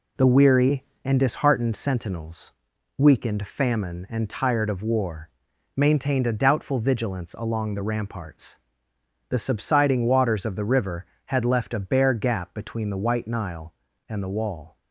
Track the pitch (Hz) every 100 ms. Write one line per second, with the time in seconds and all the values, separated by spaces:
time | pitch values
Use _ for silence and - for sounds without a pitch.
0 | _ - 131 127 139 127 127 139 _ _
1 | 131 135 127 - 147 117 117 110 - 127
2 | 104 87 80 80 - _ _ _ _ -
3 | 147 135 113 104 98 - 131 113 92 87
4 | 92 113 110 - 131 117 104 92 110 113
5 | 92 78 78 _ _ _ _ - 143 151
6 | 143 135 120 107 135 147 - 135 113 131
7 | 110 92 85 - 113 113 107 101 101 107
8 | 104 95 78 - - - _ _ _ _
9 | _ _ _ 123 - 110 - 147 143 127
10 | 120 131 123 107 107 95 104 131 98 85
11 | - _ - 131 120 123 - 110 98 131
12 | 135 117 123 107 87 - - 117 107 98
13 | 110 120 - 117 98 82 80 _ _ _
14 | _ 107 95 101 110 80 73 _ _